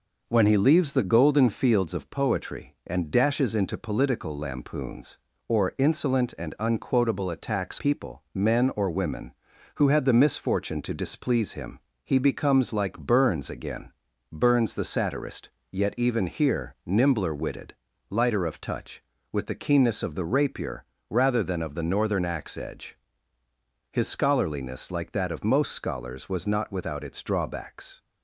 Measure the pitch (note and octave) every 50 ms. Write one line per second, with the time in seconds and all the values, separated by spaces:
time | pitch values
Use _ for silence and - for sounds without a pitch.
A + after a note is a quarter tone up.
0 | _ _ _ _ _ _ A2+ A#2 G#2+ G#2 G#2+ G2+ G2+ C3 D#3 F3+ E3+ C3+ - C3+
1 | G#2 F2+ A2 A#2 C3+ D3 C3 D3 C3 A#2 - - - B2 A2+ G2 F#2+ D#2+ F2+ D#2+
2 | - _ - C#3 C#3 C3 G2+ E2 - - D2 B1+ D2 - _ _ _ - F2 F#2
3 | E2 D2+ D#2+ A#2+ B2+ D3 C#3 - C#3+ G#2+ G#2+ A2 G2 - - F2 - - G#2 A2
4 | C#3 C3 B2 - - E2 D2 C#2+ D2+ C#2 C2 B1+ B1 - - D2+ C2+ A#1 G#1+ B1
5 | A#1+ - - _ _ _ _ _ _ - A#2 G#2+ A2 A2 - - C3+ D3+ D#3 -
6 | - C3+ C3 C3 B2 A#2 - - E2+ D#2 - - A2 A#2 A#2 - - - - B2
7 | A#2+ A2+ G2+ G2 F#2+ F2+ E2 - - - A2 G2 F#2 - - - - C#3+ C#3+ -
8 | - C2 A#1+ - _ _ _ F#2+ G2 A2 A2+ A#2+ B2 C3 - G#2+ G2+ F#2 D#2+ F#2
9 | F#2 D#2 C2 A1+ A1+ B1 - _ _ _ _ _ - - _ - D3 C3+ C#3+ D3+
10 | C3 B2+ A#2 A#2+ C#3 D3+ - - - C3 G#2+ F2+ - - E2 D#2 D2+ - F2 D2+
11 | F#2 - - - - B2+ B2 A#2 G#2+ - - D#2 C2 A1+ A#1+ - _ _ _ _
12 | _ _ C#3 C3 B2+ C#3 B2+ - - C#3+ C3+ C3+ B2 - A2+ G#2 G2+ F#2 - D#2+
13 | C#2+ - A#2 C3 C3+ A#2+ F2+ D2+ C2+ - C#2+ B1 C2+ D2 B1 A1 G#1 - _ _
14 | _ _ _ _ _ _ D#2+ D#2 B2 A#2+ A#2+ A#2+ A#2 G#2+ - - F#2 - - B2
15 | G#2 F#2 C#2+ B1 A1 A1 - - - - _ _ _ _ - F#2+ G2 G2+ - -
16 | A#2+ A#2+ A2 A2+ F#2+ E2 - - D3+ C#3 G2 D2 B1+ A#1+ - _ _ E2 F#2+ A2
17 | C3 C#3+ B2+ A2 F#2+ E2 D2+ C#2+ D#2+ D2+ - - - - - _ _ _ _ _
18 | _ _ G2 A2 A#2+ B2 G#2+ G2+ F2 E2 - - - - E2 A#1+ - - - -
19 | _ _ _ _ _ _ - G#2 - - G#2 - - - C#3+ C#3 B2+ A#2+ G#2+ -
20 | - F2 D2+ F2+ E2+ E2 G#2 C#3 D3 C3+ - - E2 C2 A#1 - - _ _ _
21 | _ _ G2+ A#2 C3 C3+ B2 A#2+ F#2+ D#2+ F2+ E2 E2 D2+ D2 E2+ D#2+ E2+ F#2 G#2
22 | A2 G2+ G#2 F#2+ F2+ F2 E2+ D#2 - - - - A#1+ G#1+ A1 A#1+ - - - _
23 | _ _ _ _ _ _ _ _ _ _ _ _ _ _ _ _ _ _ _ B2
24 | A2+ - - - D3 C#3 C#3+ C3 G2+ D#2+ D2+ C#2+ C2 B1+ C2 - - - F2 E2+
25 | E2+ - - G#2 F#2 E2+ E2 D2 - G#2+ B2+ D3 D3 - - - - F2 C#2 B1+
26 | A#1+ B1 B1+ C2+ - - F#2+ F2 - G#2 G#2 G#2 G#2+ - G2 F#2 - E2+ D2+ D2
27 | C#2 C#2 - - - - G2 F2+ D#2+ C2 - C2 G#1+ - _ - - - - -
28 | _ _ _ _